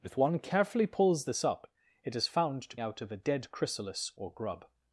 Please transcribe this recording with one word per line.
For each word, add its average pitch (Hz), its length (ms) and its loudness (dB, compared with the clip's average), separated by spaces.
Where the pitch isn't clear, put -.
If - 140 -8
one 147 220 4
carefully 202 480 2
pulls 180 380 4
this - 180 -2
up - 280 -2
it 120 120 -6
is 113 120 0
found 143 360 0
to - 160 -14
out 110 200 -4
of 104 100 -8
a 107 60 -6
dead 139 340 -2
chrysalis - 680 -6
or 95 160 -10
grub. 92 340 -6